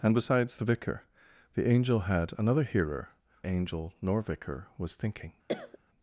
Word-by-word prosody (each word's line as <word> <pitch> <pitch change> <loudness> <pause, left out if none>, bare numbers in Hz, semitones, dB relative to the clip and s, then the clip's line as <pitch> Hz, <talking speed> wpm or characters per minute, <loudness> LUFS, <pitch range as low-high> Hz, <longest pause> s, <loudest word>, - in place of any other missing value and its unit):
And 110 +1 +6
besides 120 0 +3
the - - -4
Vicar, 120 -1 0 0.5
the - - +1
Angel 120 -1 +6
had 90 -2 0
another 120 +8 +4
hearer 90 - -1 0.4
Angel 90 -2 -2
nor 95 +3 +2
Vicar - - -7
was 85 0 -5
thinking. 105 -7 -6
105 Hz, 140 wpm, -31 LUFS, 90-120 Hz, 0.5 s, And